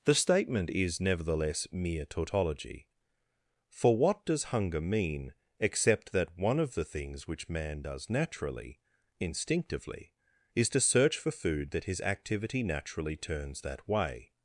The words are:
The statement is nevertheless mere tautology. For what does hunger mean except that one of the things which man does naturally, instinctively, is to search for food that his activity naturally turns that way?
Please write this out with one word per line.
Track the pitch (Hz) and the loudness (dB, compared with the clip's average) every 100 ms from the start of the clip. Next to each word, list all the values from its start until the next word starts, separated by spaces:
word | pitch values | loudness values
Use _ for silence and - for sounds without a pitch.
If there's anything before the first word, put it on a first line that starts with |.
The | - | 4
statement | 147 - 180 233 113 85 | 4 6 4 4 0 0
is | 92 92 - | 0 0 2
nevertheless | 92 87 80 78 78 76 - | 2 2 2 2 0 -2 -6
mere | 92 87 80 | -2 -2 -2
tautology. | 73 - 82 101 85 71 58 - _ _ _ _ _ _ _ _ _ | -4 -4 0 0 0 -2 -10 -14 _ _ _ _ _ _ _ _ _
For | - 127 | 4 4
what | 113 165 208 | 6 4 2
does | - 156 | -2 -2
hunger | - 120 95 78 | 0 0 0 -2
mean | 82 107 87 71 67 - _ _ | 0 0 0 -2 -8 -14 _ _
except | 107 - - 107 - | -2 2 4 4 2
that | 95 85 87 | 0 0 0
one | 98 147 | 0 2
of | 151 | 0
the | - | -2
things | 78 76 69 69 - | -4 -6 -8 -10 -8
which | 80 - | -8 -4
man | 82 76 76 | -4 -4 -6
does | 71 67 - | -8 -8 -4
naturally, | 120 160 - 71 62 57 - _ _ _ _ | -2 -2 -4 -6 -6 -12 -18 _ _ _ _
instinctively, | 90 80 - 165 - - - - - _ _ _ _ | -4 -4 -2 -2 -2 -6 -6 -12 -14 _ _ _ _
is | - 117 | 0 2
to | 135 | 4
search | - 127 143 - | 4 6 4 2
for | 160 | -4
food | - 85 76 71 | -2 0 0 -2
that | 85 - | -4 -2
his | 90 | -4
activity | - 98 - 104 110 131 | -2 -4 -4 -4 -2 -2
naturally | 110 73 - - 78 78 | -2 -2 -4 -6 -4 -6
turns | - 78 71 69 | -4 -6 -6 -8
that | 76 65 - | -8 -8 -2
way? | 107 82 60 - _ | 0 0 -4 -16 _